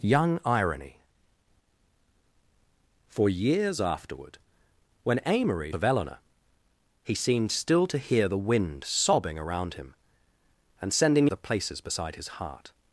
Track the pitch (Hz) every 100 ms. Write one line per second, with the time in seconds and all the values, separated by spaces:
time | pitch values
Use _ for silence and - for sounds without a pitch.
0 | 101 139 170 170 - 120 92 71 69 -
1 | _ _ _ _ _ _ _ _ _ _
2 | _ _ _ _ _ _ _ _ _ _
3 | _ - 101 90 113 180 208 160 92 82
4 | - 67 - - _ _ _ _ _ _
5 | - 123 - 226 233 87 76 82 107 127
6 | 76 - _ _ _ _ _ _ _ _
7 | - 104 - 120 107 - - 170 185 143
8 | - 120 101 98 101 117 87 71 - -
9 | - 160 85 78 78 87 87 - 67 _
10 | _ _ _ _ _ _ _ _ 95 -
11 | 160 147 143 95 - 110 - - - -
12 | 80 82 - - 85 64 - _ _